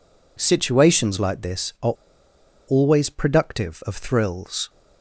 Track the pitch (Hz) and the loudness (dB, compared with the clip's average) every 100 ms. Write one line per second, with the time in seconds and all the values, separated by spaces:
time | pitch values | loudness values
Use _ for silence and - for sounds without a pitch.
0 | _ _ _ - - 180 - 123 160 165 | _ _ _ -8 -2 0 2 4 4 4
1 | 110 95 95 - 90 92 - _ 120 - | -2 -2 -4 -4 -8 -8 -10 _ -4 -4
2 | _ _ _ _ _ _ _ 135 139 151 | _ _ _ _ _ _ _ 2 4 2
3 | 143 - 147 156 - - 90 - - 95 | 0 -2 2 2 0 -6 -6 -6 -10 -8
4 | - 123 104 90 92 - - _ _ _ | -2 0 0 -4 -10 -10 -10 _ _ _